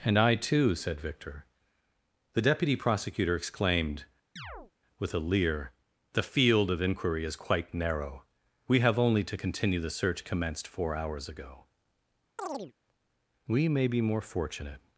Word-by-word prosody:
"And 105 -3 +3
I, 115 +2 +7
too," 120 +1 +3
said 85 -2 -5
Victor. 80 -1 -10 0.9
The 115 - +2
deputy 145 +3 +3
prosecutor 100 -6 0
exclaimed, 85 -5 -1 0.9
with - - -4
a 85 - 0
leer: 80 -5 0 0.4
"The - - +3
field 115 -8 +4
of 90 -1 -1
inquiry 90 -3 -1
is 80 - -5
quite 85 0 -2
narrow. 75 -5 -4 0.4
We 130 0 +5
have 120 -1 +4
only 115 -4 +4
to 105 - -6
continue 95 -1 -1
the 80 -1 -4
search 90 +2 -2
commenced 85 -3 -4
four 80 -1 -4
hours 75 -2 -6
ago." - - -15 1.8
"We 145 +9 +2
may 135 -3 +3
be 120 -1 0
more 110 0 +1
fortunate 70 -7 -7
95 Hz, 140 wpm, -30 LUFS, 80-115 Hz, 1.8 s, I